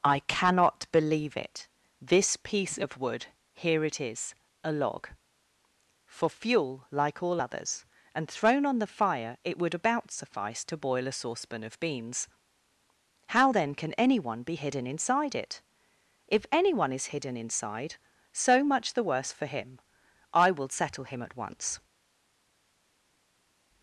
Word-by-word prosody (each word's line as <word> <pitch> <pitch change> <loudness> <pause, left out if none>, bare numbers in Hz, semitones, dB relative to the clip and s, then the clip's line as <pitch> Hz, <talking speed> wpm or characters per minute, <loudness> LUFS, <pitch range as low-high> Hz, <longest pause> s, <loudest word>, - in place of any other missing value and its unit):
I 140 -1 +5
cannot 180 -1 +5
believe 155 -3 +3
it. - - -8 0.3
This 190 +3 +5
piece 190 -7 -2
of - - -4
wood - - -4 0.3
here 160 -2 +1
it 155 - -1
is; 115 +1 -5 0.3
a 160 - -2
log 150 -2 -2 1.0
for 165 - -1
fuel 135 - 0
like 145 +3 0
all 175 -1 0
others, - - -4 0.3
and 155 0 -4
thrown 255 +7 +4
on 275 -3 +2
the 210 -4 -2
fire 125 - 0
it 175 - -3
would 175 0 0
about 225 +7 +1
suffice 115 -5 -6
to 165 - -7
boil 130 -3 -1
a - - -3
saucepan 115 -2 -7
of 110 0 -12
beans... 125 -7 -3 1.0
How 260 +3 +7
then? 165 - +2
Can 155 +1 -6
anyone 220 - +2
be 165 +4 -5
hidden 140 -4 -4
inside 250 - 0
it? - - -6 0.7
If 215 0 +2
anyone 305 - +4
is 130 +3 -4
hidden 135 -4 -5
inside, 115 +5 -4 0.4
so 255 +2 +6
much 270 -1 +1
the 240 - +2
worse 130 -6 -1
for 150 - -6
him. 130 -3 -8 0.5
I 180 +2 +8
will 140 -6 -4
settle 145 -2 -3
him 130 -3 -9
at 115 - -12
once." - - -4
155 Hz, 145 wpm, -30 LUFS, 130-195 Hz, 1.0 s, I